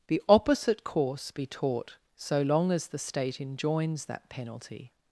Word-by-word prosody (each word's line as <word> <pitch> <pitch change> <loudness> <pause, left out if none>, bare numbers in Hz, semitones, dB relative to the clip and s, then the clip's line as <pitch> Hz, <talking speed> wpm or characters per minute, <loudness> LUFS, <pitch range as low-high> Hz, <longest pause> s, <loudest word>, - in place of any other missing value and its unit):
The 160 - 0
opposite 225 +1 +5
course 140 -4 -2
be 140 - -7
taught 130 -2 -4 0.2
so 145 -1 -1
long 155 +6 +3
as 170 -3 -1
the 145 - -8
state 130 -1 -4
enjoins 150 +2 -2
that - - -11
penalty. 120 +1 -12
145 Hz, 155 wpm, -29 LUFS, 135-160 Hz, 0.2 s, opposite